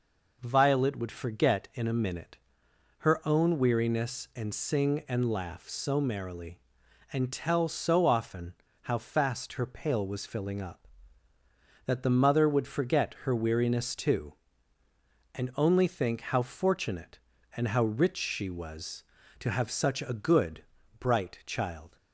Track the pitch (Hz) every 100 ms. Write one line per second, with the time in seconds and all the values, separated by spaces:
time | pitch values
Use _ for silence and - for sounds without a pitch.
0 | _ _ _ _ 120 131 143 135 135 123
1 | 117 - 123 110 143 98 - - 113 117
2 | 101 87 - - _ _ _ _ _ _
3 | 156 160 156 151 170 160 127 117 117 113
4 | 120 - - - 107 - - 147 143 147
5 | - 123 123 104 87 82 - - - 143
6 | 139 101 92 87 85 85 _ _ _ _
7 | _ 139 127 - 165 170 165 - - 170
8 | 165 117 - 90 87 - _ _ - 120
9 | - 156 139 - - - 123 - 156 120
10 | 95 101 - 110 98 101 92 - - -
11 | - _ _ _ _ _ _ _ - 127
12 | 127 123 139 143 151 143 127 - 123 156
13 | 113 - - 120 113 117 120 120 - -
14 | - 101 73 _ _ _ _ _ _ _
15 | _ _ _ - 127 127 156 180 180 -
16 | 123 117 - 131 123 - 190 180 - 90
17 | - - _ _ _ - 117 120 113 107
18 | 185 - - - 95 87 80 80 - -
19 | _ _ - - 123 101 117 - 147 127
20 | 139 113 160 165 87 80 - _ _ -
21 | 123 113 90 - - - 95 82 80 _
22 | _